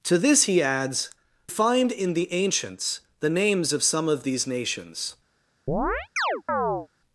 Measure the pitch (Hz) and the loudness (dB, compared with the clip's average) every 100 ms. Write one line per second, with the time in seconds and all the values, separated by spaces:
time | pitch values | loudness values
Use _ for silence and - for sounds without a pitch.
0 | - 175 254 285 - 175 139 135 135 131 | 2 4 6 6 6 4 2 0 -2 -4
1 | - - _ _ - - 220 247 254 208 | -6 -14 _ _ -8 0 2 4 2 0
2 | 185 165 175 175 196 - 104 92 - - | -2 0 -2 0 0 -2 -4 -8 -8 -8
3 | _ _ 151 170 208 196 156 139 - 160 | _ _ 0 2 2 2 0 0 0 0
4 | 160 147 135 131 131 127 117 - 85 82 | 0 0 0 -2 -2 -4 -4 -6 -10 -10
5 | - - _ _ _ _ - 175 294 508 | -10 -12 _ _ _ _ -6 -2 -2 -4
6 | 807 - 960 494 - 294 - 190 - _ | -6 -6 -4 -4 -4 -2 0 -2 -6 _
7 | _ | _